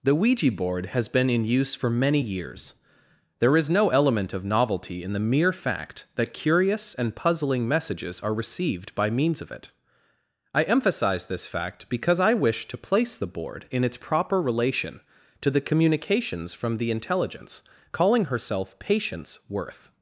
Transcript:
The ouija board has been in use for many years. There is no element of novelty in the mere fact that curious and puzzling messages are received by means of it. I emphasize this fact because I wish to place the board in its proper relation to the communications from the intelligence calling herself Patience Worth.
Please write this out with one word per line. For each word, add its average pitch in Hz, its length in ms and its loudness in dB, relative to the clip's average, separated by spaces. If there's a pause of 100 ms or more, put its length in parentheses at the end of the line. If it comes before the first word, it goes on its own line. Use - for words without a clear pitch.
The 139 120 4
ouija 202 360 2
board 90 360 -2
has 120 200 0
been 127 220 2
in 117 160 2
use 127 300 2
for 127 140 0
many 135 300 2
years. 92 580 -4 (640)
There 135 160 6
is 156 120 2
no 185 220 4
element 127 420 4
of 95 140 -4
novelty 101 580 0
in 95 80 -4
the 104 160 0
mere 156 240 2
fact 95 600 -8
that 117 180 -2
curious 185 640 0
and 120 200 -2
puzzling 139 540 0
messages 92 540 -4
are 107 120 -2
received 110 640 -4
by 107 140 0
means 143 320 0
of 73 100 -12
it. - 200 -16 (840)
I 151 100 2
emphasize 151 600 0
this 92 200 -4
fact - 440 -8
because 170 300 0
I 196 120 4
wish 143 360 2
to - 100 -10
place 240 400 0
the 98 80 -2
board 80 440 -8
in 127 140 0
its 123 140 -2
proper 175 440 -2
relation 120 600 -2 (400)
to 143 100 2
the 139 100 2
communications 156 920 0
from 117 220 -2
the 117 160 0
intelligence 110 720 -4 (280)
calling 202 340 4
herself 110 520 -4
Patience - 600 -4 (100)
Worth. - 400 -8 (120)